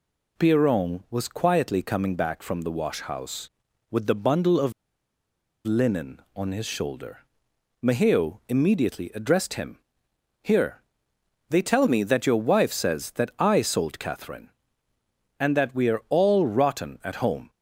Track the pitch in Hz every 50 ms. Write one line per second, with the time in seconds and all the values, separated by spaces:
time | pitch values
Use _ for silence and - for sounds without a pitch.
0 | _ _ _ _ _ _ _ _ 170 165 160 147 151 143 127 104 90 87 90 90
1 | - _ 117 123 - - _ - - 175 180 170 131 - 104 92 - - 110 95
2 | 95 98 92 85 85 80 80 _ - - 92 87 82 82 82 80 78 73 - -
3 | - - 73 65 65 - - - - - _ _ _ _ _ _ _ _ 113 113
4 | 107 110 110 104 101 123 143 175 175 180 175 151 139 127 110 _ _ _ _ _
5 | _ _ _ _ _ _ _ _ _ _ _ _ _ 110 107 117 127 123 101 85
6 | 71 67 - - _ _ _ 98 98 95 95 107 110 - - - 85 71 67 64
7 | 65 58 - - _ _ _ _ _ _ _ _ _ _ _ _ - 123 123 120
8 | 202 226 165 98 82 78 92 - _ - 123 131 147 185 220 180 123 92 - -
9 | 87 87 - 107 110 120 165 190 - - - - 80 64 - _ _ _ _ _
10 | _ _ _ _ _ _ _ _ _ - 220 196 113 73 - _ _ _ _ _
11 | _ _ _ _ _ _ _ _ _ _ 151 180 185 - - 262 277 226 127 110
12 | 104 98 131 123 - 139 120 110 110 127 185 214 180 - - - - 92 82 73
13 | - - _ - 120 - _ - 165 208 214 170 117 - - 98 82 78 - -
14 | - - 69 - - - 67 58 57 _ _ _ _ _ _ _ _ _ _ _
15 | _ _ _ _ _ _ _ _ 139 143 143 143 139 127 127 127 123 117 113 110
16 | _ _ 143 165 190 202 202 196 175 120 101 120 139 143 131 - 87 71 67 -
17 | - 95 92 - 131 107 82 67 60 - _ _